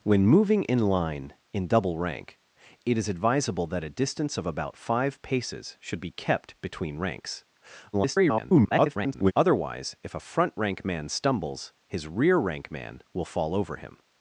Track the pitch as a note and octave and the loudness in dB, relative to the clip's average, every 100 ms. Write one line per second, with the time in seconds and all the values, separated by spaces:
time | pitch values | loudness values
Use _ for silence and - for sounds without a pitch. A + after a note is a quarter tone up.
0 | G#2 G2+ G2 E3+ G3+ G#3+ - B2 G#2 F#2+ | 4 6 8 6 6 2 2 2 4 2
1 | D#2+ D2 C#2 - _ G#2 F2+ A2+ F#2+ E2 | 0 -4 -10 -16 _ -4 2 2 2 -2
2 | F2 B1 - _ _ _ - _ - A2+ | -4 -6 -12 _ _ _ -20 _ -2 -2
3 | G#2+ F2 A2 C#3 C3 F2+ E2+ F2+ D#2 D2+ | -2 0 2 2 0 -4 -4 -4 -6 -4
4 | C3+ - D3 - E2+ D#2 C#2+ - - A#2+ | -4 -2 -4 -4 -4 -4 -8 -10 -2 0
5 | C#3 - - C3 A#2+ - - - - F2+ | 0 -6 -4 -4 -4 -12 -14 -18 -10 -8
6 | F2 - - B2 - - F#2+ - E2 D2 | -8 -8 -2 -2 -2 -12 -12 -6 -8 -4
7 | F#2 C2 - - _ _ - - - G2+ | -6 -6 -12 -16 _ _ -20 -20 -4 0
8 | G2+ G3 F3+ A2 G#2+ F3 G#2+ A#2 D3 G#2 | 2 2 2 2 4 4 6 4 2 2
9 | C3+ F2+ F#2+ C3 E3+ A#2 C#2+ B1+ C2+ - | -4 2 2 4 4 2 0 -8 -10 -12
10 | - D#2+ - - F3 - G#2+ F#2 G2 E2+ | -12 -12 -6 -2 -2 0 -2 -2 -4 -4
11 | D2 - C#3 A#2+ D#2+ C2+ - _ _ F#2 | -6 -2 0 0 -2 -8 -12 _ _ -8
12 | D2+ F2+ D#3+ F#3 G2 D2 - C#2+ A1+ B1 | -6 0 2 2 0 -4 -8 -12 -12 -14
13 | _ F#2 E2 F#2 D#2 F#2+ G2 - - - | _ -8 -4 -2 -2 -2 -2 -8 -12 -20
14 | _ _ | _ _